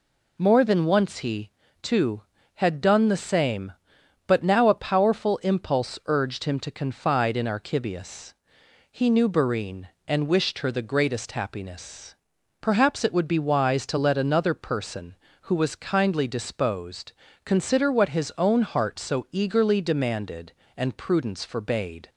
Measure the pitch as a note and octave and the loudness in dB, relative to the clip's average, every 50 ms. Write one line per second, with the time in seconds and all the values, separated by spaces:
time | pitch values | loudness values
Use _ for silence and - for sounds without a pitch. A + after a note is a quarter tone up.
0 | _ _ _ _ _ _ _ - F3 G3 A3 B3+ C4 A3+ G3+ F3+ D#3+ D#3+ F#3 G#3 | _ _ _ _ _ _ _ 0 4 6 6 6 6 4 4 2 4 4 4 2
1 | G3+ F3+ - - - A#2+ A2 G#2 G#2+ - _ _ _ _ _ _ - - A#3+ G#3+ | 2 0 -4 -8 -6 -4 -4 -4 -6 -10 _ _ _ _ _ _ -4 0 2 2
2 | D3+ A#2 G#2 G#2 _ _ _ _ _ _ _ - G3 F3 D#3+ C#3+ C3+ G3 G3+ G#3+ | 2 2 -2 -4 _ _ _ _ _ _ _ 0 0 0 0 2 2 4 4 6
3 | A3 G#3+ G3+ - - - G3 F3 D3+ B2+ A2 G2 F#2+ F#2+ F#2 _ _ _ _ _ | 4 2 2 -2 -2 -2 0 0 2 0 -2 -4 -6 -10 -12 _ _ _ _ _
4 | _ _ _ _ _ - F#3 E3+ E3 F3+ G3 A3+ B3 A3 G3+ _ - - F#3+ F#3+ | _ _ _ _ _ 2 2 2 4 2 4 6 6 4 4 _ -2 0 2 4
5 | G3 A3 A3 - - G#3+ G3+ - - F#3+ G3 F#3 - - D3 B2+ B2 - - - | 4 4 2 0 0 -2 -2 0 0 0 0 0 0 0 0 0 0 -4 -10 -10
6 | _ - D3+ C#3+ C3+ C3 B2+ - - D3+ C#3 C3+ - C#3+ - - D3 C3+ B2 - | _ 0 0 0 0 -2 -4 -6 -4 -2 -2 -2 -4 -8 -8 -6 -6 -6 -6 -2
7 | - D#3+ C#3+ B2+ A#2 A#2 A2+ B2 A#2 A#2 G#2 G#2 _ - - C#3 B2 A2 F#2 F2 | -2 0 2 2 2 2 0 -2 -2 -2 -4 -6 _ -4 -4 -2 -2 -4 -8 -8
8 | F#2 - - - - - _ _ _ _ _ _ _ _ _ _ _ _ _ - | -12 -14 -16 -18 -18 -20 _ _ _ _ _ _ _ _ _ _ _ _ _ 0
9 | B3 A#3+ A3+ A3+ A#3 A3 E3+ E3 C#3 B2 A#2+ A2+ G#2 F#2+ F#2 F#2 F#2 - _ _ | 2 4 4 4 4 4 2 2 2 2 0 -2 -4 -6 -8 -12 -14 -18 _ _
10 | _ - D3 D3 D3 C#3+ F3 F#3+ F3+ - - - - C3 A#2 B2 A2+ G#2+ C3+ C#3+ | _ -2 -2 0 2 2 2 2 2 -2 -6 -4 -4 -2 -2 -4 -6 -2 0 0
11 | D3 C#3 B2+ A2+ - - - A#2+ G2+ - - G#2+ F#2+ F#2 F2+ F2+ - - - - | 2 0 -2 -4 -8 -6 -6 -6 -6 -6 -8 -10 -10 -10 -12 -14 -16 -18 -18 -18
12 | - - _ _ _ _ _ _ _ _ _ _ - A3 G#3 G#3 C4 C#4+ - - | -20 -20 _ _ _ _ _ _ _ _ _ _ -2 0 2 4 2 2 2 0
13 | - G3 - F3 E3 D3 E3+ D#3+ D3 D3 D3 C#3 C3+ C3 C3+ C#3 - - - C#3+ | -2 0 0 0 0 2 0 0 2 2 2 2 4 2 2 0 -2 -2 -2 2
14 | C#3 C#3+ C#3 C#3 C3+ C#3 D3 E3 E3 F3+ D#3 _ - - B2+ G#2+ - - - G2 | 2 2 2 2 0 2 2 2 2 0 -4 _ -4 -4 -4 -4 -4 -8 -12 -12
15 | F2 F2 F#2 _ _ _ _ _ _ - F#3+ D#3+ D#3+ - - _ - - - F#3+ | -14 -14 -18 _ _ _ _ _ _ -2 0 0 0 -2 -2 _ -8 -2 0 2
16 | G3 G3 F3 D#3 C#3 B2 A#2+ A#2+ - - - - C#3 A#2 G2+ F2+ F2 F2 F#2 - | 2 2 2 0 -2 -2 -4 -6 -8 -8 -4 -2 -2 -2 -2 -4 -8 -12 -14 -14
17 | - - _ _ - - _ _ _ - G3 F#3+ - - B3+ C4 C#4 C#4+ C4 A#3 | -18 -18 _ _ -20 -20 _ _ _ 0 0 0 2 2 0 2 2 2 2 2
18 | G#3 E3 C3+ E3 D3 - - - F3 G3+ A3+ A#3+ A3 - - C#3+ A2 G#2 - - | 2 2 0 -4 -4 -4 -4 0 0 2 2 2 0 0 0 0 0 0 -4 -8
19 | - - D3 C3 - _ - F#3+ G#3 G3 G3 A3+ A3+ G#3+ G#3 G3+ E3+ F3 D#3 C#3+ | -6 -4 -4 -4 -4 _ -4 -4 -2 0 2 2 2 4 2 0 0 0 0 0
20 | C3+ A#2+ A2+ G#2+ G#2 F2+ E2+ E2 E2+ E2+ _ _ _ _ _ - B2+ C3 - - | 0 0 -2 -2 -4 -8 -10 -12 -12 -16 _ _ _ _ _ -4 -4 -4 -4 -6
21 | - - F3+ E3 B2 A2+ F#2+ - - - - A#2 G#2 - A#2+ A2 G2 F2 E2 E2 | -2 0 0 0 0 -2 -6 -8 -10 -6 -6 -6 -4 -2 -2 -2 -2 -6 -10 -14
22 | - _ _ | -18 _ _